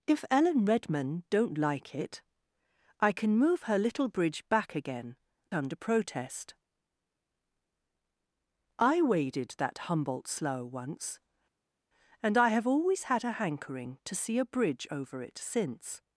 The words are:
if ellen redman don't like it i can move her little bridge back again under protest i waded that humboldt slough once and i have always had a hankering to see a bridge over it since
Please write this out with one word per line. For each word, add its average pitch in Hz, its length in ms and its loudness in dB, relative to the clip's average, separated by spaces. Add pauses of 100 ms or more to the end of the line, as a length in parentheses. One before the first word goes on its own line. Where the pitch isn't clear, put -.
if 302 240 4
ellen 285 340 6
redman 170 640 0
don't 202 280 2
like 147 360 -2
it - 300 -8 (760)
i 208 120 6
can 214 260 2
move 330 260 4
her 214 140 2
little 233 300 0
bridge 170 420 -2
back - 260 0
again 123 400 -8 (380)
under 143 220 -2
protest - 800 -4 (2250)
i 302 220 4
waded 147 580 0
that - 280 -6
humboldt 139 400 -2
slough 131 400 -4
once 127 520 -10 (1040)
and 214 180 2
i 240 100 4
have 220 180 0
always 330 360 2
had 247 200 -2
a 240 100 -4
hankering 135 720 -6
to - 100 -8
see 226 240 -2
a 262 60 0
bridge 214 440 -2
over 135 320 -8
it - 160 -12
since - 640 -6 (160)